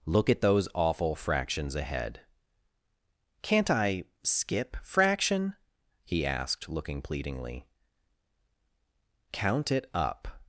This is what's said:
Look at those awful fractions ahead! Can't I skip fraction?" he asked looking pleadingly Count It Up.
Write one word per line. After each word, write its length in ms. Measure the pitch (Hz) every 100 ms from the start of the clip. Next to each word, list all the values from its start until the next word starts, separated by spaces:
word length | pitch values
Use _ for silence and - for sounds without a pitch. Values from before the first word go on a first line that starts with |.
Look 240 | - 92 107
at 120 | 120
those 260 | 101 101 90
awful 420 | - 82 78 82
fractions 600 | 78 - 71 69 - 71
ahead! 460 | 69 69 67 57 58 _ _ _ _ _ _ _ _ _ _ _ _
Can't 280 | - 214 208
I 340 | 123 104 95 - _
skip 540 | - - - 101 127 -
fraction?" 760 | - - 196 202 - 196 196 - _ _ _ _
he 220 | - 85 69
asked 440 | 65 65 - -
looking 320 | 80 73 71
pleadingly 680 | - 73 71 65 62 62 - _ _ _ _ _ _ _ _ _ _ _ _ _ _ _ _
Count 400 | - 101 127 147
It 180 | 135 -
Up. 440 | 85 67 - - -